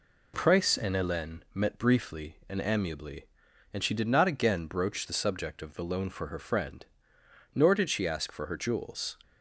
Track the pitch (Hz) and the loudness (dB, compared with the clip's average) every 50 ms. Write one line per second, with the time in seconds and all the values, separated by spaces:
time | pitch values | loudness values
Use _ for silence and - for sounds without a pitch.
0 | _ _ _ _ _ _ - - - 170 180 196 - - - - - 98 92 95 | _ _ _ _ _ _ -8 2 6 6 6 6 6 2 -2 0 0 0 2 2
1 | 92 87 87 85 78 80 80 80 - _ - 95 104 - - - 117 120 127 120 | 2 2 0 -2 -2 -6 -10 -12 -14 _ -2 0 0 0 0 2 4 4 4 4
2 | - - - 78 76 76 - - - - 98 98 - 98 110 104 98 85 78 73 | 2 -4 -10 -10 -10 -10 -12 -16 -12 -6 -4 -2 0 0 0 0 0 -2 -4 -6
3 | 76 73 71 - - _ _ _ _ _ _ _ _ _ - 101 - - 110 107 | -8 -10 -10 -12 -14 _ _ _ _ _ _ _ _ _ -6 -4 -2 -2 0 0
4 | 110 113 123 147 180 190 151 - 120 113 101 87 82 78 87 90 90 104 - - | 0 2 4 4 4 4 2 2 2 2 2 2 -2 -4 -2 0 0 0 -2 -6
5 | - - 90 - - 104 92 87 85 78 - - 82 76 - - 87 85 90 92 | -8 -6 -6 0 0 -2 -2 -2 -6 -8 -8 -10 -12 -10 -8 -6 -4 -2 -2 -2
6 | 98 92 - - 85 76 - 78 - - 120 104 82 64 57 - - _ _ _ | -2 -4 -4 -6 -8 -6 -6 -10 -4 0 0 0 0 -2 -8 -14 -20 _ _ _
7 | _ _ _ _ _ _ - - - _ _ 127 147 175 196 208 190 147 - - | _ _ _ _ _ _ -20 -20 -20 _ _ 4 6 6 6 4 2 -2 0 0
8 | 95 82 80 78 - - - - 76 76 85 - - 117 120 87 - - - - | 0 -2 0 -2 -4 -8 -6 -8 -6 -6 -4 -4 0 0 0 0 -2 -6 -8 -8
9 | - - - _ - _ _ _ | -8 -8 -8 _ -20 _ _ _